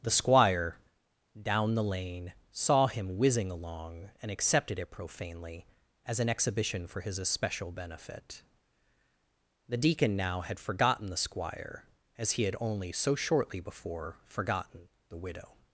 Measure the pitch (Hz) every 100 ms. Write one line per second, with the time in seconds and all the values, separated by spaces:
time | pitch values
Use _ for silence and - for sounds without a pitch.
0 | 113 - - 131 107 90 85 - _ _
1 | _ _ _ 107 104 104 110 113 104 92
2 | 90 87 87 - _ - - 135 135 120
3 | 95 92 135 117 92 87 85 82 82 82
4 | 98 - 107 98 - 147 - 98 87 -
5 | 87 - 87 85 82 82 - _ _ _
6 | - 117 117 113 - 104 104 98 87 98
7 | 104 95 92 - - - 90 87 87 80
8 | - - - - _ _ _ _ _ _
9 | _ _ _ _ _ _ - 120 151 170
10 | 123 98 92 90 87 101 - 98 127 -
11 | 101 87 - 95 82 - - - - _
12 | _ - 110 - 101 95 113 101 90 -
13 | - 143 - 151 - 92 - - 90 85
14 | 80 - - - 101 95 - 85 87 _
15 | _ 85 90 85 - - _